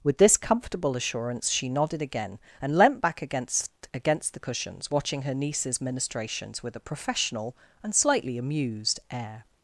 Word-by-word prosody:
With 145 Hz, -1 st, +2 dB
this 205 Hz, +1 st, +11 dB
comfortable 175 Hz, -, -1 dB
assurance, 120 Hz, -1 st, -2 dB
she 130 Hz, -, +1 dB
nodded 155 Hz, +4 st, -1 dB
again 110 Hz, -7 st, -6 dB, 0.2 s
and 140 Hz, +4 st, -2 dB
leant 255 Hz, +6 st, +8 dB
back 170 Hz, 0 st, 0 dB
against 135 Hz, -5 st, -1 dB, 0.2 s
against 150 Hz, +5 st, 0 dB
the -, -, -13 dB
cushions, 125 Hz, +2 st, -6 dB
watching 145 Hz, -1 st, -1 dB
her 135 Hz, -2 st, -3 dB
niece's 135 Hz, -2 st, -1 dB
ministrations 130 Hz, -4 st, -4 dB
with 120 Hz, -, -8 dB
a -, -, -14 dB
professional 125 Hz, -, -3 dB, 0.3 s
and 215 Hz, 0 st, -6 dB
slightly 250 Hz, -, +4 dB
amused 120 Hz, -5 st, -1 dB
air. 115 Hz, -2 st, -10 dB
135 Hz, 155 wpm, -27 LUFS, 120-155 Hz, 0.3 s, this